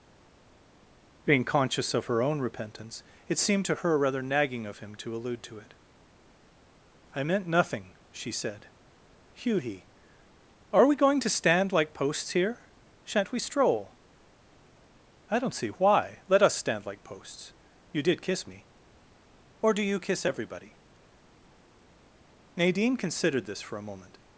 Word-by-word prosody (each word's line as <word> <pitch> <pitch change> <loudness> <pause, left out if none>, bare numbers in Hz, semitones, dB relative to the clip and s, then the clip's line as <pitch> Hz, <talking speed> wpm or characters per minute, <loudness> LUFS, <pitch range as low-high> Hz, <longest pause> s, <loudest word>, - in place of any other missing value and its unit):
Being 135 -5 +5
conscious 130 -2 +1
of 120 - -1
her 115 -2 0
own 145 +3 0
repentance, 115 -2 -8 0.3
it 170 - 0
seemed 200 -2 +3
to 160 -3 +1
her 165 -3 +1
rather 135 -1 0
nagging 130 -4 0
of 100 - -12
him 105 -1 -15
to 115 +1 -9
allude 120 0 -7
to 110 -3 -13
it. 105 - -19 1.4
"I 135 - -2
meant 185 +4 -1
nothing," 145 - 0
she - - -8
said. - - -6 0.7
"Hughie, 185 - -4 0.8
are - - +8
we 295 +1 +5
going 280 -1 +4
to 220 - 0
stand 185 +2 +4
like 155 -3 +1
posts 140 +2 -2
here? 195 +6 -1 0.3
Shan't 205 +1 -1
we 240 - -3
stroll" 270 +5 0 1.3
"I - - +3
don't - - -4
see - - -4
why: 200 +2 +3
let 195 +1 +6
us - - +7
stand 105 -3 -3
like 100 0 -10
posts. - - -15 0.3
You 150 - -2
did 175 -1 +1
kiss 185 0 -3
me. - - -19 0.9
Or 220 0 +5
do 215 0 -1
you 200 -2 -1
kiss 185 -1 -2
everybody?" - - -5 1.8
Nadine 200 +9 +3
considered 165 - -1
this 100 -2 -9
for 110 - -10
a 105 0 -12
moment. 95 -2 -16
155 Hz, 145 wpm, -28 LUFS, 120-195 Hz, 1.8 s, are